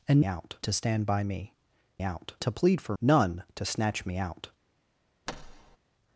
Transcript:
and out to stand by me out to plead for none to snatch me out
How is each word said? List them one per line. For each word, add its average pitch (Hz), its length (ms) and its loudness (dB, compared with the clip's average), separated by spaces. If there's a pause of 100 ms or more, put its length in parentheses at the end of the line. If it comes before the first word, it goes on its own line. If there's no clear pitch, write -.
and 143 180 6
out 90 360 -4
to 104 120 -4
stand 110 340 -2
by 101 180 0
me 98 300 -6 (460)
out 92 400 -6
to - 100 0
plead 175 300 2
for - 180 -6
none 113 440 4 (140)
to 101 80 -6
snatch - 420 -2
me 90 100 -4
out 92 320 -6 (1700)